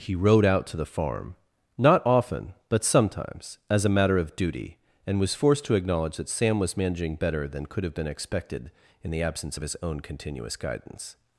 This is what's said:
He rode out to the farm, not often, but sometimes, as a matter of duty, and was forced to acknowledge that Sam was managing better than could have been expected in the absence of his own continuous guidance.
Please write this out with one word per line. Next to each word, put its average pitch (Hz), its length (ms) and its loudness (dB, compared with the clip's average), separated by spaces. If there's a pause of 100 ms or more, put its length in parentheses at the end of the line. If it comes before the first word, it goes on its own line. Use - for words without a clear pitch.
He 98 140 -4
rode 104 300 6
out 95 220 4
to - 100 -8
the 76 160 -4
farm, 64 420 -4 (420)
not 151 300 6
often, 117 460 2 (160)
but 110 140 2
sometimes, - 760 0 (100)
as 104 160 2
a 101 100 4
matter 98 220 6
of 80 180 -2
duty, 69 440 -4 (260)
and 98 140 0
was 98 160 0
forced 143 300 2
to 123 100 2
acknowledge 87 420 -2
that 82 100 -8
Sam 110 320 0
was 92 160 -2
managing 87 420 -2
better 78 340 -2
than 71 160 -8
could - 180 -8
have 82 120 -6
been 78 120 -4
expected 76 640 -8 (320)
in 80 80 -6
the 80 100 -4
absence 78 380 -6
of 78 60 -8
his 76 200 -8
own 78 200 -6
continuous 71 560 -10
guidance. - 580 -10 (240)